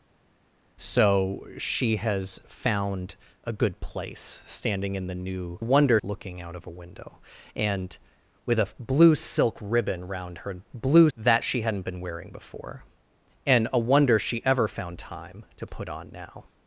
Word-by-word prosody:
So 100 -4 +2
she 115 -3 0
has 95 -3 -1
found 100 -2 -4 0.3
a - - -6
good - - -3
place, - - -6
standing 100 -1 -2
in 95 -1 -6
the 90 - -7
new 90 -1 -8
wonder, 125 0 +4
looking 95 -3 -9
out 85 0 -12
of 90 - -13
a - - -12
window. 90 +2 -17 0.4
And 100 -4 -3 0.5
with 120 - 0
a 105 -3 +1
blue 150 +6 +5
silk 115 - +6
ribbon 100 -5 -2
round 90 -3 -9
her 90 -1 -10
blue, 150 +6 +5
that 115 +1 +2
she 125 - +1
hadn't 105 -5 -4
been 90 -1 -8
wearing 85 -2 -9
before, - - -14 0.6
and 120 -4 +4
a 125 - +1
wonder 125 0 +4
she 115 +2 -2
ever 130 -4 +2
found 85 -4 -9
time - - -13
to - - -10
put - - -11
on - - -11
now. - - -15
100 Hz, 155 wpm, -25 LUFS, 90-120 Hz, 0.6 s, silk